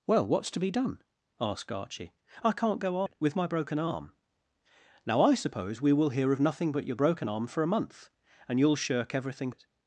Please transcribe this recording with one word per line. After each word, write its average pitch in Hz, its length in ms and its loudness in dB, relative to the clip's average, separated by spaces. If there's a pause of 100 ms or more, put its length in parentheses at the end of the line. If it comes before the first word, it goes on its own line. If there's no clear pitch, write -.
"Well, 196 180 4
what's 117 260 0
to - 80 -4
be 185 120 0
done?" 254 300 -4 (380)
asked 107 320 -4
Archie. 98 400 -8 (320)
"I 220 100 4
can't 214 260 0
go 185 240 -2
it, 190 160 -6
with 147 160 0
my 180 100 0
broken 160 320 -2
arm." 160 360 -4 (920)
"Now 117 160 2
I 254 140 6
suppose 113 460 -6
we 143 120 6
will 151 160 4
hear 135 240 2
of 131 60 0
nothing 156 320 0
but 139 140 -4
your 127 100 -4
broken 139 340 2
arm 110 200 -4
for 160 140 -4
a 156 60 0
month, - 420 -4 (380)
and 127 120 0
you'll 151 160 4
shirk 123 380 -2
everything 131 380 -4
it. - 160 -14 (220)